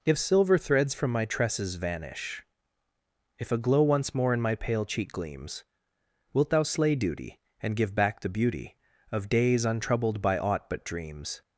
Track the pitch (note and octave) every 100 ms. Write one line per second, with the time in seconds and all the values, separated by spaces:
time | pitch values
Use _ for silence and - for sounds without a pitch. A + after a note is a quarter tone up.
0 | - D3+ - F#3+ F#3+ F#3 - C3+ C#3 -
1 | C3 A#2 A2 - A#2 - G2 F2+ F2 E2+
2 | C#2+ B1+ - - _ _ _ _ _ _
3 | _ _ _ _ A#2+ A#2 A#2+ C#3 D3+ C#3+
4 | C3+ C3 B2+ A#2+ A#2 A2 - A2 G#2 -
5 | F#2+ - E2 C#2 C#2+ - _ _ _ _
6 | _ _ _ C3+ D3 D#3+ D#3 - D3+ C#3+
7 | F#2+ D2 A#1 - _ _ G#2+ G#2+ G#2+ G#2
8 | G2+ - G2 G2 A#2+ D#2+ A#1 _ _ _
9 | _ A2 G2+ A#2 B2 B2 A2+ A2+ - A#2+
10 | A2+ G#2+ F#2+ F#2+ G2+ G2 - E2+ - E2+
11 | D#2 D2+ D2 - _